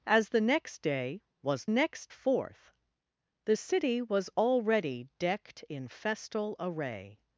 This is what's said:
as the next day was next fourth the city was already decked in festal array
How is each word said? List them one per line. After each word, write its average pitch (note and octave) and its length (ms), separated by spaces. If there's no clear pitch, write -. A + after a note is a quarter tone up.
as A3 240
the A3+ 120
next C4 400
day C#3 400
was C3+ 280
next B3 420
fourth - 600
the G#3+ 120
city B3 460
was G3+ 360
already G#3 680
decked - 500
in C3+ 180
festal G#3+ 720
array B2+ 600